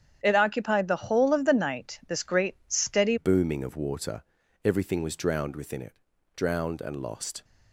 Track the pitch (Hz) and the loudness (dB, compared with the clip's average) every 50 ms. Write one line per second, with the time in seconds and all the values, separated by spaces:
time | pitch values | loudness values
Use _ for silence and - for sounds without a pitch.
0 | _ _ _ _ - 202 202 202 208 214 - 240 208 - 214 202 196 175 180 165 | _ _ _ _ 2 4 4 6 4 4 0 -4 -2 0 0 0 2 0 -2 -2
1 | - - 220 233 262 269 302 294 277 311 294 226 170 143 131 123 - - - - | 0 0 2 4 4 4 4 2 4 4 4 4 2 0 -4 -6 -10 -14 -18 -18
2 | - - 170 - - - 180 180 190 190 _ _ _ _ - - - - - 202 | -8 -8 -6 -6 -4 0 0 0 0 0 _ _ _ _ -4 -4 -4 0 0 0
3 | 202 214 233 - _ 95 95 92 87 82 76 69 65 64 - 78 73 69 69 71 | 2 2 0 0 _ 4 4 4 4 2 0 -2 -4 -8 -6 -6 -4 -4 -4 -6
4 | - - 53 55 _ _ _ _ _ _ _ _ _ 104 90 98 92 - 95 87 | -6 -8 -8 -10 _ _ _ _ _ _ _ _ _ 2 2 2 0 0 -2 -2
5 | 80 80 - - - 87 80 78 73 71 69 76 71 - 76 67 62 52 _ _ | -2 -4 -6 -2 -2 0 0 0 -2 -4 -6 -10 -10 -10 -10 -10 -10 -12 _ _
6 | _ _ _ _ _ _ _ - 92 85 85 85 82 82 82 - - - 73 71 | _ _ _ _ _ _ _ -4 -2 -2 0 -2 -2 -4 -4 -6 -8 -8 -8 -6
7 | 65 57 53 - - - - - _ _ _ _ _ _ | -8 -8 -8 -8 -10 -10 -12 -14 _ _ _ _ _ _